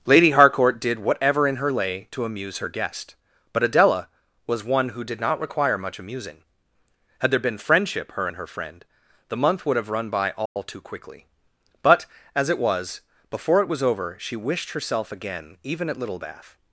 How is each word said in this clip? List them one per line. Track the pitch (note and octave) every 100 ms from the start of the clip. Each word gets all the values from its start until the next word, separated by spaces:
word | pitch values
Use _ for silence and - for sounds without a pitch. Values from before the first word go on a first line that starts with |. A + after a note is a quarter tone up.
| -
Lady | C#3+ E3+
Harcourt | C#3 C#3 C#3 B2 A#2
did | A#2+ A#2
whatever | G2+ A#2 C3+ C#3+ C#3+
in | B2+
her | C#3+
lay | B2+ F#2+ F#2 G2+
to | -
amuse | A2+ G#2 G2 -
her | F#2
guest; | A2 F#2+ - - _ _ _ _
but | A#2
Adela | A#2+ D3 F#3+ F#2 - _ _ _ -
was | A#2
one | A2 C3 B2+
who | A2+
did | A2+ A2+
not | A2+ D#3
require | D#3 - C#3 G2+
much | F#2+ -
amusing. | F#2+ B2+ F#2+ D#2 _ _ _ _ _ _ _ _
Had | C3
there | C3
been | A#2+ G#2+
friendship | - E3 G3+ F#2+ -
her | -
and | F#2 F2
her | E2+
friend, | - D#2 E2 _ _ _ _ _
the | A#2
month | D3 F#3 D3+
would |
have | A#2+ G#2+
run | A2 A2+
by | G2+ G2
all | - A2 G2+
too | - G2+
quickly; | - G2 - C#2 _ _ _ _ _ _
but, | C#3 E3+ - - _
as | C#3+ C#3
it | B2
was, | A#2 F#2 F2+ - _ _ _
before | A2 - F3+
it | F3
was | C#3
over | C3 G2+ F2 F2+
she | - A2+
wished | A2+ E3+ -
herself | D3+ - A#2 G#2+
again | G2 G2+ F2 D#2 F2+
even | C3+ D#3+ E3
at | B2+
Littlebath. | A#2 F2+ D#2 D2+ - _ _